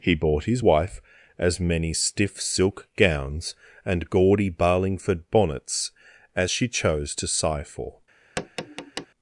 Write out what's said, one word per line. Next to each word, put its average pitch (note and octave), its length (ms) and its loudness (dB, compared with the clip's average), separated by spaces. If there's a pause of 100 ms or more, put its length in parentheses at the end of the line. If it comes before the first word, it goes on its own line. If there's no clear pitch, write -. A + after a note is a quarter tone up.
He F2 140 2
bought D2+ 300 0
his A#2+ 180 -2
wife E2 400 2 (360)
as E2+ 220 0
many E2 340 0
stiff - 480 -2
silk - 480 -2 (100)
gowns D2+ 580 0 (280)
and F2 260 -2
gaudy G2 420 4
Barlingford F2+ 800 0
bonnets E2 600 0 (440)
as F2+ 160 0
she - 180 -2
chose D#2 480 -2
to - 140 -6
sigh D2+ 340 -2
for. - 380 -12 (1200)